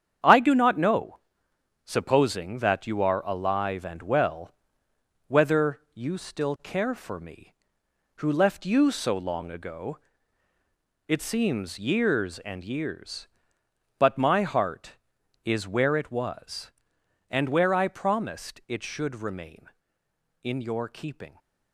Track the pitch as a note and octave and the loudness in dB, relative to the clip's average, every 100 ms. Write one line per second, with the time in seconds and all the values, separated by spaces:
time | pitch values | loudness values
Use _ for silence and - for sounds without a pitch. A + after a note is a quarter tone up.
0 | _ _ C#3+ A#3 B3 C4 B3 F#3+ F3 A3 | _ _ 8 8 8 4 4 2 0 0
1 | - - _ _ _ _ _ _ - B2 | -4 -20 _ _ _ _ _ _ -4 -4
2 | - C3+ C3 G2 F2 A#2+ A2 F#2+ - G#2 | 4 4 4 -2 -8 0 2 2 -2 0
3 | F#2+ F#2+ - F#2+ F#2+ G2 G2+ F#2+ F2 E2 | 0 0 -2 -2 0 0 -2 -4 -8 -12
4 | E2+ C#3+ G#2 D#2+ F2 _ _ _ _ _ | -2 0 0 -4 -16 _ _ _ _ _
5 | _ _ _ C#3+ D3+ D#3 D3+ C3+ _ - | _ _ _ 2 4 2 0 -4 _ -10
6 | B2+ F#3 - - C#3+ C#3+ - F#3 A3+ B3 | -8 -8 -10 -6 -4 -4 -6 -4 -4 -6
7 | - F2+ E2 - - _ _ _ _ _ | -8 -10 -10 -18 -20 _ _ _ _ _
8 | _ - D3+ D3 G3 - F3+ B3 C#4+ - | _ -4 -2 4 2 2 0 4 4 2
9 | B2+ F#2+ F2+ E2+ E2+ E2+ F2 E2 G2+ D3+ | -2 -2 -2 -4 -6 -10 -10 -10 -10 -10
10 | _ _ _ _ _ _ _ _ _ _ | _ _ _ _ _ _ _ _ _ _
11 | - D#3 - A3+ A3+ A2+ F#2 - A2 G#3+ | -4 -2 -2 0 0 0 -6 -6 -2 0
12 | A#3 C3 F#2 E2+ G2+ F#2 F#2 C#3 D3 - | 0 0 -2 -8 -12 -10 -8 -6 -6 -10
13 | - - - _ _ _ _ _ _ _ | -14 -16 -16 _ _ _ _ _ _ _
14 | C3+ - C3 F#3+ F#3+ C3 F#2+ D2+ - - | 4 4 2 2 2 0 0 -4 -18 -20
15 | _ _ _ _ - A2+ F#2+ G#2+ C#3 D3+ | _ _ _ _ -2 -2 -2 0 2 0
16 | C#3+ A#2+ A#2+ - - - - _ _ _ | -4 -6 -6 -8 -14 -16 -16 _ _ _
17 | _ _ _ C3 C#3 D3+ F3+ F#3 F#3+ - | _ _ _ -2 0 2 2 2 0 -2
18 | G3 G#3+ D#3 D#2+ - - - A#2 - - | -2 0 -4 -10 -14 -18 -10 -8 -8 -6
19 | D3+ B2 G#2+ F#2 D#2+ D#2+ - _ _ _ | -6 -6 -8 -8 -12 -18 -20 _ _ _
20 | _ _ _ _ B2 C3 A#2 A2+ A#2 - | _ _ _ _ -6 -6 -4 -6 -6 -10
21 | D#3 - D#2+ _ _ _ _ | -12 -12 -18 _ _ _ _